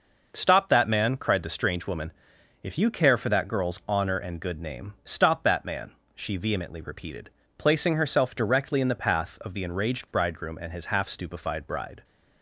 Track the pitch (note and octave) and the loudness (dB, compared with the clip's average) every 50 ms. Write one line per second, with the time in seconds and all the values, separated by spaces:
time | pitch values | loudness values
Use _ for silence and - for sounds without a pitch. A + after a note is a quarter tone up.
0 | _ _ _ _ _ _ - - - - F#3 G3 - _ C3+ A#2+ A#2+ G#2 A2 G#2+ | _ _ _ _ _ _ -8 0 4 6 6 6 6 _ 4 4 4 4 2 2
1 | G#2+ A#2+ C3 C3 - - G2+ F#2 E2 E2+ - - - G2+ F2 F2 - - F2+ D#2+ | 2 2 0 0 2 2 2 2 0 -4 -4 0 0 0 0 0 -2 -4 -4 -4
2 | D2+ D#2+ - _ _ _ _ _ _ _ _ _ - G2 - - G3+ A#3 A#3 - | -4 -6 -8 _ _ _ _ _ _ _ _ _ -12 -8 -2 0 -2 -2 0 4
3 | E3 C#3+ B2 A2 - A#2+ G#2 F#2+ F2 F#2+ A2+ G2+ F2+ F2 F2 - _ - G#2 G2+ | 4 4 4 4 2 2 2 2 0 0 -2 0 0 0 -2 -4 _ 0 0 2
4 | G2 G2 F#2+ F#2 - F2+ E2+ E2 E2 F2+ E2+ D2+ E2 D#2 C2+ B1 - G#2 - _ | 2 2 0 -2 -2 -6 -8 -4 -4 -4 -4 -4 -6 -8 -8 -8 -10 -12 -14 _
5 | _ - - - F#3 D#3+ D#3+ - _ G#2 F2+ - - F2 D#2+ C2 A1 - - _ | _ -4 2 4 4 4 2 2 _ 2 2 2 -2 -6 -8 -8 -8 -12 -16 _
6 | _ _ _ - - - G#2 F2+ F2+ A2 G#2 F#2 E2+ - D#2+ E2 D2+ - D#2 - | _ _ _ -10 -6 -4 -4 -2 0 0 0 0 -2 -6 -10 -10 -10 -10 -12 -10
7 | - E2 C#2 A#1 - - _ _ _ _ _ - - D3+ D#3 D3+ - F3+ D#3+ D#3 | -10 -10 -10 -10 -14 -16 _ _ _ _ _ 0 2 2 4 4 2 2 2 2
8 | D#3+ C#3 - D3+ C3 - - - A#2 G2+ B2+ C3+ C3+ - D3 C3+ C3 B2+ B2 - | 0 2 4 2 2 2 0 -2 0 2 2 0 2 0 0 2 2 2 0 0
9 | - A2+ F2+ E2 E2 - - - - G2+ F2+ G2 F#2 F2 F2 F#2 G#2 A#2 B2+ - | 2 2 2 2 0 -4 -10 -10 -10 -8 -6 -4 -4 -2 -2 -2 0 -2 -2 -4
10 | - _ - G2 F2 F2 D#2+ - E2 D#2+ E2 - E2 E2 F2 F2 - - G#2+ G2 | -8 _ 0 0 0 0 -2 -4 -8 -8 -8 -8 -8 -8 -8 -8 -4 -2 -2 -2
11 | F#2+ - - - F2+ D#2+ F2+ E2 - - D#2 D#2+ D2+ - D#2+ C#2 G1+ G1+ - - | -2 -2 -6 -8 -8 -8 -8 -6 -4 -4 -4 -4 -4 -6 -6 -6 -6 -8 -12 -20
12 | - _ _ _ _ _ _ _ | -20 _ _ _ _ _ _ _